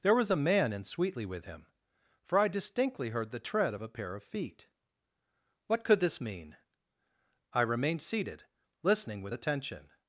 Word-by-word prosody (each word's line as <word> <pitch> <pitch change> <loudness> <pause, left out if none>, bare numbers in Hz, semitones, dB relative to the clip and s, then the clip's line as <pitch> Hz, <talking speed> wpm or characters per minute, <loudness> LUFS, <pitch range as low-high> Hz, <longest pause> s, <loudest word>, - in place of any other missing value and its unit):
There 205 +3 +7
was 235 -4 +3
a 150 -7 +3
man 185 - +5
in 100 0 -6
sweetly 150 - -2
with 90 -2 -8
him, - - -14 0.6
for 180 +3 +4
I 210 - +6
distinctly 205 - -1
heard 115 -1 -3
the 120 - -6
tread 210 - +1
of - - -8
a 110 - -7
pair 110 -5 -7
of 100 - -12
feet. - - -8 1.0
What 230 +1 +1
could 215 -3 +7
this 175 -2 +2
mean? 90 - -8 1.0
I 120 - +4
remained 135 +7 +1
seated, 200 +4 -3 0.4
listening 195 - +2
with 100 +4 -5
attention. 130 - -4
145 Hz, 170 wpm, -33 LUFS, -, 1.0 s, There